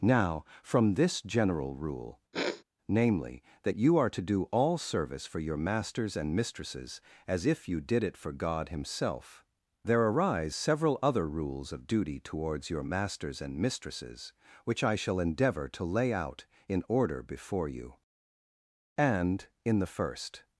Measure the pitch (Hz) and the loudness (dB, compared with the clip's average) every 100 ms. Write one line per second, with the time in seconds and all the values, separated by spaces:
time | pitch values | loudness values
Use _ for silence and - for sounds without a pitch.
0 | 101 127 92 78 - - - 131 110 92 | 6 4 4 -2 -8 -20 0 4 6 6
1 | 180 - 95 117 101 82 67 67 76 65 | 2 0 -2 2 2 2 -2 -4 -4 -6
2 | 58 - _ - - - _ _ - 104 | -8 -14 _ -4 -4 -6 _ _ 0 4
3 | 120 92 60 65 _ _ 104 95 131 170 | 6 4 0 -12 _ _ -4 2 4 6
4 | 117 - 90 101 87 113 147 170 - 95 | 4 -2 0 0 2 2 2 0 -2 -2
5 | 71 69 - 85 78 76 82 110 104 - | -2 -6 -8 -6 -2 -2 0 -2 -2 -4
6 | 110 - 76 82 - - 80 65 64 - | -4 -2 0 0 -2 -6 -10 -10 -12 -16
7 | - - - 92 110 160 - 85 71 117 | -20 -18 -2 0 0 -2 -2 -4 0 0
8 | 101 - 82 71 82 80 76 78 69 - | 0 -4 -10 -4 -2 -2 -2 -6 -6 -4
9 | 123 64 - - _ _ _ _ - 117 | -2 -4 -10 -20 _ _ _ _ 2 4
10 | 110 123 190 95 80 - - 151 160 131 | 4 4 2 0 -2 -2 0 2 2 2
11 | 139 120 80 78 73 67 69 71 64 110 | 2 2 0 -2 -4 -6 -8 -10 0 0
12 | 76 69 - 78 80 76 - 80 69 90 | 0 -4 -6 -4 -2 -4 -4 -4 -2 -2
13 | 101 - 76 67 71 67 120 - 76 - | -2 -4 -8 -8 -8 -2 -2 -2 -10 -12
14 | 62 58 - _ - - - 117 123 107 | -12 -14 -16 _ -20 -10 -4 0 2 0
15 | - 92 85 80 131 92 67 - 87 101 | 0 2 0 2 0 0 -8 -6 -2 0
16 | 127 101 71 - - _ - 95 - 120 | 0 -2 -4 -8 -20 _ -4 -2 0 0
17 | 110 67 60 67 - 98 76 62 60 - | 0 -2 -8 -12 -4 -2 -2 -6 -12 -18
18 | _ _ _ _ _ _ _ _ _ - | _ _ _ _ _ _ _ _ _ 2
19 | 147 98 90 95 - _ 117 107 90 - | 4 4 2 0 -4 _ 2 2 2 -2
20 | 80 62 - - _ | -4 -4 -12 -14 _